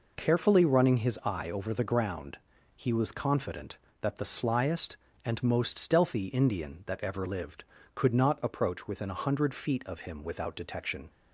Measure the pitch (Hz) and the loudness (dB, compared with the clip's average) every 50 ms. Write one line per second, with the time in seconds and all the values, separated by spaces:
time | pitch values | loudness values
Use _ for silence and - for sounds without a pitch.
0 | _ _ _ - - - 160 175 - 214 208 185 175 151 131 131 127 131 127 117 | _ _ _ -4 0 2 2 4 4 4 6 6 6 6 6 6 6 6 4 4
1 | 107 123 - - - 104 95 80 82 82 90 98 95 110 113 123 117 - 120 120 | 2 0 -2 -2 -4 -4 -4 -4 -6 -4 -6 -4 -4 -4 -2 -2 0 2 2 2
2 | 113 101 87 78 69 69 - - _ _ _ _ _ _ _ - - 123 117 113 | 2 0 -4 -6 -10 -12 -14 -16 _ _ _ _ _ _ _ -8 -4 -2 0 0
3 | 113 - - - - 139 143 135 - - 78 69 - - - _ _ _ _ _ | 0 -2 -2 -2 0 0 0 0 0 -4 -10 -10 -12 -14 -18 _ _ _ _ _
4 | - 104 - - 101 - - - - 117 113 120 127 147 165 165 - - - _ | -4 -4 -4 0 2 4 4 4 4 4 2 2 2 2 0 -2 -4 -8 -10 _
5 | _ _ _ _ - 120 113 - - 120 120 120 120 - - - - - 160 165 | _ _ _ _ -4 -4 -2 0 2 4 4 4 2 2 2 2 2 4 6 4
6 | 175 - - 110 95 92 - 123 135 131 104 87 76 71 71 82 95 - 92 - | 4 4 0 -4 -4 -2 0 2 2 2 2 0 -4 -8 -10 -12 -8 -8 -6 -4
7 | - 95 - 98 95 90 98 92 82 - - - - _ - - - _ _ - | -4 -6 -4 -4 -4 -4 -4 -4 -6 -8 -12 -20 -20 _ -20 -20 -20 _ _ 0
8 | - 127 110 123 131 139 151 - - 120 - - 120 90 90 - - - 101 - | 0 2 4 4 4 4 2 0 -4 -6 -2 -2 -2 -2 -2 -6 -8 -8 -8 -6
9 | 104 98 95 - - 139 139 139 147 139 135 - - - 135 123 - - 90 - | -6 -6 -6 -4 -2 -2 0 0 0 -2 -2 -4 -4 -2 -4 -4 -4 -8 -12 -10
10 | - 95 82 73 76 85 80 - - 85 - - 87 - - 87 - - - 73 | -10 -12 -12 -8 -8 -8 -6 -4 -6 -6 -6 -8 -12 -8 -8 -8 -8 -8 -10 -10
11 | 69 76 _ _ _ _ | -12 -16 _ _ _ _